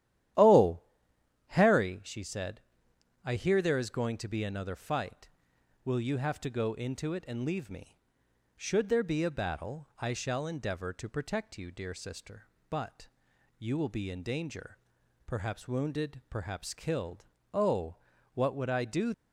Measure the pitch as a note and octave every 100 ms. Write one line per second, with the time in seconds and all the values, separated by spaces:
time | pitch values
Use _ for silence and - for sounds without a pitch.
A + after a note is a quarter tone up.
0 | _ _ _ - A3 F3 F2+ E2+ _ _
1 | _ _ _ _ _ D#3+ G#3+ F3 F#2+ F#2
2 | G2+ - F#2+ G#2 F#2 G2+ _ _ _ _
3 | _ _ B2+ B2 E3+ G3 E3+ C3+ A#2 -
4 | A#2 A2+ G#2 A2 G#2 G2 F#2+ F#2 - D3
5 | F#2 - - _ _ _ _ _ - B2
6 | A#2+ C#3 D3 D3 C#3 A#2+ A2 A2 B2 C3
7 | D#3 F3 - A#2+ C3 F#3 B2+ F2+ G2+ _
8 | _ _ _ _ _ _ - G3 G3+ A#3
9 | F#3 D#3 E3+ C#3 F#2 D#2 F2+ D3+ D3 -
10 | A#2+ B2 C3+ B2 D#3 D#3+ A2 F2+ F#2 -
11 | A2+ D3 C#3+ G#3 - - F2 F2+ F#2 F#2+
12 | F#2+ - - G2+ - _ _ D#3 A#2+ -
13 | - _ _ _ _ _ A2 D3 C#3 A2
14 | F#2+ F2+ F2+ C#3 E3 - - - _ _
15 | _ _ - A#2 A2 G2+ - B2+ D3 D3
16 | D3+ C#3 _ A2+ G#2 G2 - - D#3+ D#3
17 | F2 F2+ - _ _ G3 G#3 G#2+ E2 -
18 | _ _ _ - C3 C3 B2+ B2+ A#2+ C#3
19 | A#3 G#3+ _